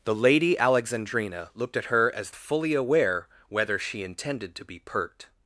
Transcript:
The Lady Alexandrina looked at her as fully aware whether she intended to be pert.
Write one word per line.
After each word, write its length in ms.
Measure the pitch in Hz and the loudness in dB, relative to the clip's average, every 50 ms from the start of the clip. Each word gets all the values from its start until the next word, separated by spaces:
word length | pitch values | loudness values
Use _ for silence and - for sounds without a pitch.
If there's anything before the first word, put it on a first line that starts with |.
| _ | _
The 120 | 117 110 | -2 0
Lady 400 | 107 120 127 143 156 170 170 175 | 4 6 6 6 6 4 2 2
Alexandrina 920 | - 120 127 131 123 117 110 120 113 110 101 120 117 107 98 90 87 82 - _ | 4 4 4 4 4 2 0 -4 -4 -4 -2 -2 -2 -2 -2 -6 -10 -12 -12 _
looked 240 | 110 120 117 - | -8 -8 -4 -4
at 80 | 120 - | -6 -2
her 260 | - 120 117 113 117 - | 2 4 4 4 2 0
as 160 | 107 101 - - | -4 -10 -10 -14
fully 400 | - - - 147 156 160 160 151 | -18 -6 -4 -2 -2 0 0 0
aware 520 | 139 127 120 147 165 131 95 90 87 - _ _ - _ _ | 0 0 2 2 2 4 2 0 -4 -6 _ _ -20 _ _
whether 300 | 101 104 107 104 104 95 | -2 -2 0 0 0 -2
she 240 | - - - 107 95 | -2 -6 -8 -8 -8
intended 520 | 92 90 - - 143 143 120 104 87 - | -8 -10 -10 -8 -8 -8 -8 -8 -12 -14
to 100 | - - | -18 -16
be 140 | - 87 85 | -16 -18 -18
pert. 500 | _ - - 107 87 85 _ _ - _ _ _ _ | _ -6 -4 -4 -4 -4 _ _ -20 _ _ _ _